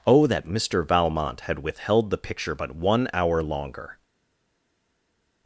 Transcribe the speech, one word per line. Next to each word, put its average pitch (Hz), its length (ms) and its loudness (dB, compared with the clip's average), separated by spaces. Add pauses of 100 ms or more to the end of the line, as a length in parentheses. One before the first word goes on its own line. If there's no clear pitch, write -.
Oh, 143 180 8
that 90 220 -2
Mister 90 340 -2
Valmont 78 600 0
had 76 180 -6
withheld 104 500 0
the 92 80 -2
picture - 380 -8
but 69 200 -8
one 104 380 0
hour 85 300 0
longer! 71 540 -8 (1500)